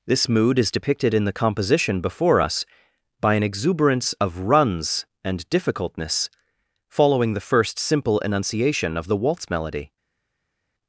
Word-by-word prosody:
This 130 +2 +3
mood 120 +2 +3
is 115 -7 +3
depicted 140 -5 -1
in 110 -1 +2
the 100 - -2
composition 105 - +1
before - - +2
us - - 0 0.5
by 105 0 +3
an 105 - +1
exuberance 130 - +1
of 95 -2 -2
runs 105 - +2 0.2
and 95 -2 -5
difficultness, 85 - -2 0.6
following 135 -7 +3
the 105 - -5
first 110 +1 +1
simple 130 -9 +1
enunciation 105 - -1
of 85 +1 -6
the 105 - +1
waltz 145 - -2
melody. 80 -4 -5
110 Hz, 140 wpm, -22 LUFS, 95-130 Hz, 0.6 s, This